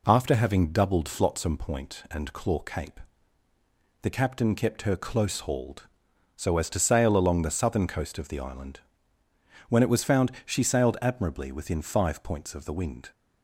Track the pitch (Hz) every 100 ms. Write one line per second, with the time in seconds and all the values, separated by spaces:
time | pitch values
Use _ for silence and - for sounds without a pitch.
0 | - 117 123 127 113 98 82 90 95 92
1 | 76 - 95 - 87 76 - 69 71 -
2 | - 78 73 - - 78 - - 76 -
3 | - _ _ _ _ _ _ _ _ _
4 | 104 - 131 - 113 101 113 - 107 92
5 | - 110 104 - - 67 65 69 - _
6 | _ _ _ - 101 85 82 92 - 117
7 | 117 101 90 87 78 - 117 110 87 -
8 | 73 - 78 73 65 65 67 - _ _
9 | _ _ _ _ _ - - 117 123 120
10 | - 135 127 127 - - 120 127 120 113
11 | 123 123 90 71 67 69 - 80 - 107
12 | 87 73 - 76 - 73 73 78 85 62
13 | - _ _ _